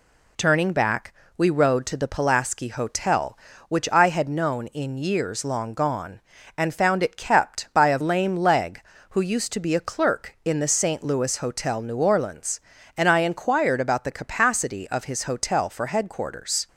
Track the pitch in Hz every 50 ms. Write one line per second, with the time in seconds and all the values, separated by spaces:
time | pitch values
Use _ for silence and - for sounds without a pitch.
0 | _ _ _ _ _ _ _ - - 160 156 156 175 190 170 147 117 107 110 123
1 | _ - _ _ _ _ _ - 170 180 151 143 147 135 127 127 127 - - 135
2 | 143 131 - - 143 143 131 123 123 - - - 127 117 - - 120 107 - -
3 | - 190 165 98 71 65 - _ - - - - - _ 160 165 - - - 170
4 | 175 180 160 170 143 139 147 160 165 151 131 120 117 113 _ 147 139 135 131 131
5 | 143 180 202 180 120 92 107 - - 139 131 117 113 113 110 - 151 147 131 104
6 | 85 92 95 104 _ _ _ - - - _ - 160 160 151 - 190 185 190 190
7 | 180 - _ - - - 233 170 - - - - - _ _ 160 151 147 139 135
8 | 147 165 175 185 190 190 190 175 180 180 160 131 92 85 92 - _ - - -
9 | - _ - 196 190 180 214 240 - - - 214 170 170 156 170 _ - - -
10 | 320 254 - - - - _ _ _ 165 156 151 143 147 - - - 165 156 -
11 | - 143 143 131 123 135 - - - 123 120 - - 139 117 113 113 117 117 120
12 | 151 190 214 180 131 101 82 76 - - - - _ _ - - - - _ -
13 | 170 180 170 165 170 170 170 - - - 254 311 311 185 131 123 127 131 123 127
14 | _ 135 - - - - - - - 254 233 - - 131 104 98 92 - - 127
15 | - - 131 - - - 127 120 - - 190 151 95 87 - - 117 127 160 220
16 | 214 185 - - 104 71 - - - - - - - _ _